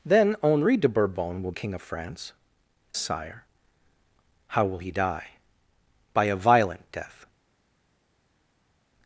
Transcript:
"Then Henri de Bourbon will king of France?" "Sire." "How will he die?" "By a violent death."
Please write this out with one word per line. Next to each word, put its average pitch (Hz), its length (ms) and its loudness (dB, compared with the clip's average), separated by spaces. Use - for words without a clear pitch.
"Then 208 380 4
Henri 156 340 4
de 143 120 2
Bourbon 95 540 -2
will 92 80 -6
king 98 240 -8
of 87 80 -10
France?" 82 500 -12
"Sire." - 480 -8
"How 110 180 0
will 92 160 -6
he 90 120 -10
die?" 90 360 -4
"By 107 100 2
a 101 120 0
violent 104 560 4
death." - 340 -14